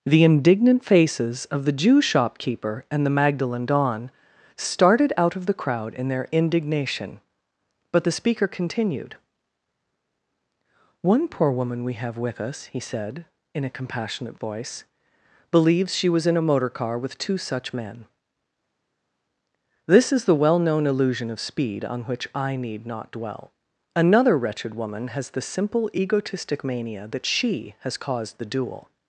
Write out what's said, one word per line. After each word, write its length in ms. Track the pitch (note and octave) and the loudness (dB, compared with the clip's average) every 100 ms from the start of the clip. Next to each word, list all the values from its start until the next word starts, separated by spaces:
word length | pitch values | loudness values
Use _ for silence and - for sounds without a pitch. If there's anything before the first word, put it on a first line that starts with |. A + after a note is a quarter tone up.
The 180 | - D#3 | 4 6
indignant 600 | E3 D3+ C#3+ G3 B3 B3+ | 8 6 6 6 6 4
faces 600 | - F#3 D#3+ - A#2 B2 | 6 4 4 0 -4 -4
of 200 | - D3 | -6 -2
the 60 | C#3 | -2
Jew 300 | C#3 F#3 C#4 | 2 4 4
shopkeeper 840 | C#4+ D3 A#2 _ - A#2 A2 A2+ - | 4 2 0 _ -6 -4 -6 -6 -4
and 160 | D3 | -2
the 60 | C#3+ | 0
Magdalen 560 | C#3 D3 C#3+ C3 A#2+ B2 | 2 2 0 -4 -4 0
Don 420 | C#3+ C#3 A2 B2 _ _ _ _ | 0 0 -2 -10 _ _ _ _
started 580 | - - - F3+ A3+ C#4+ | -12 -10 4 4 6 2
out 200 | - E3+ | 2 0
of 100 | F#3+ | 0
the 80 | F#3 | -4
crowd 400 | G3 - A#2+ A2 | -4 -4 -4 -6
in 140 | - C3 | -6 -4
their 200 | C3 B2 | -2 0
indignation, 880 | D#3+ E3 E3+ D3 D3+ C3 - G2 - _ _ _ _ _ _ _ | 0 2 0 0 -4 -4 -6 -10 -12 _ _ _ _ _ _ _
but 120 | F3 | 0
the 80 | E3+ | 0
speaker 360 | - A#3 A#3 G3 | -2 -2 0 -2
continued: 680 | - F3 - G#3+ C3+ - - _ _ _ _ _ _ _ _ _ _ _ _ _ _ _ _ _ _ | -2 -4 -2 -2 -2 -8 -16 _ _ _ _ _ _ _ _ _ _ _ _ _ _ _ _ _ _
"One 240 | E3+ A#3+ E4+ | 2 2 0
poor 240 | - D3+ | 0 0
woman 320 | B2+ B2 A#2+ | 2 -2 -4
we 100 | B2 | -6
have 240 | G#2+ A#2+ A#2 | -6 -6 -4
with 240 | A#2+ - | -6 -4
us," 240 | A2 C#3+ | -8 -8
he 140 | - B2+ | -10 -10
said, 460 | - A#2 G#2 C#3+ E3 _ _ | -6 -6 -6 -10 -16 _ _
in 100 | D3+ | -6
a 120 | C3+ | -6
compassionate 640 | - B2+ B2 G#2+ - A2+ - | -6 -8 -6 -6 -8 -10 -8
voice, 460 | A2 G#2+ B2+ - - _ _ _ _ _ _ | -8 -8 -10 -14 -18 _ _ _ _ _ _
"believes 420 | E3+ D#3+ E3+ F#3 | 4 6 2 0
she 160 | - F3+ | -2 0
was 160 | E3 | 2
in 100 | E3 | 2
a 60 | E3 | 2
motor 280 | D#3+ C#3 B2+ | 2 2 0
car 280 | - A#2 A#2+ | -4 -4 -4
with 220 | C3 - | -6 -8
two 180 | - F#3+ | -6 -4
such 340 | - C3 - | -4 -6 -6
men; 340 | B2 G#2+ A2+ A2+ _ _ _ _ _ _ _ _ _ _ _ _ _ _ _ _ _ | -8 -10 -14 -20 _ _ _ _ _ _ _ _ _ _ _ _ _ _ _ _ _
this 300 | - G3 B3 | 6 6 6
is 100 | C4 | 0
the 160 | - D3+ | 4 4
well 180 | D3+ F3 | 4 4
known 280 | E3 D#3 D3 | 2 2 2
illusion 440 | C3+ C3 A#2 A#2 | 2 2 0 -6
of 100 | A2 | -8
speed 440 | - - B2 G2+ | -8 -4 -4 -4
on 200 | G#2+ B2 | -6 -6
which 220 | A#2 B2 - | -6 -6 -6
I 220 | C#3 C3+ C3 | -6 -4 -4
need 300 | A#2+ G#2+ A#2 | -6 -8 -8
not 260 | A2+ - | -10 -10
dwell. 380 | A2+ A2+ - - _ _ _ _ | -10 -10 -10 -16 _ _ _ _
Another 440 | - E3 G#3+ C4 D#3 | 2 6 6 6 2
wretched 360 | A#2 - A#2+ | 0 -4 -8
woman 340 | A2 A2 G#2 B2 | -6 -8 -6 -6
has 200 | B2 B2+ | -6 -6
the 140 | C3 | -6
simple 480 | - - G#3 A#3 A3+ | -6 -4 -2 -2 -2
egotistic 680 | - F#3+ G#3 - F#3 - D3 | -2 0 -2 -2 -10 -6 -4
mania 420 | C3+ B2 A#2 G#2 G#2+ | -4 -6 -6 -10 -8
that 180 | B2+ - | -8 -4
she 480 | - B3 D3 - - | -2 -2 -2 -8 -10
has 180 | B2+ - | -10 -8
caused 400 | - B2 A2 - | -6 -6 -6 -10
the 80 | A2 | -6
duel. 420 | C3+ A#2+ G2 - _ | -4 -4 -8 -18 _